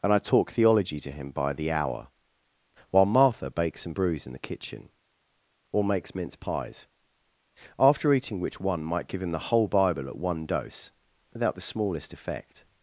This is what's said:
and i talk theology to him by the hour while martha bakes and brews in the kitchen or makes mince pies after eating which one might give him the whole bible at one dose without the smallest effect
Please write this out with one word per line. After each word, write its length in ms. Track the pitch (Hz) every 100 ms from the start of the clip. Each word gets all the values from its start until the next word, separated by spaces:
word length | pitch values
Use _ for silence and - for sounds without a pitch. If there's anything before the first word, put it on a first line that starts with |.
and 100 | 101
i 60 | 104
talk 320 | - 123 90
theology 480 | - 113 110 92 76
to 120 | 71
him 180 | 73 69
by 240 | 73 71
the 180 | 71 78
hour 360 | 78 71 58 58 _ _ _ _ _ _ _ _
while 160 | 98
martha 460 | 98 120 135 110 69
bakes 340 | 82 82 -
and 100 | 85
brews 340 | 80 92 78 64
in 60 |
the 60 | 64
kitchen 520 | - - - 53 - _ _ _ _ _ _ _ _
or 100 | 104
makes 320 | 101 98 -
mince 220 | 92 85 -
pies 500 | - 78 58 - - _ _ _ _ _ _ _ - -
after 360 | 135 147 151
eating 260 | 139 - 98
which 220 | 87 -
one 240 | 95 87
might 240 | 80 85 69
give 120 | 92
him 120 | 90
the 140 | 80 -
whole 200 | 117 104
bible 400 | 98 95 73 67
at 100 | -
one 280 | 90 80
dose 480 | 80 80 57 - - _ _ _ _
without 220 | 117 117
the 60 | -
smallest 520 | - 113 104 80 -
effect 520 | - - 65 - - _ _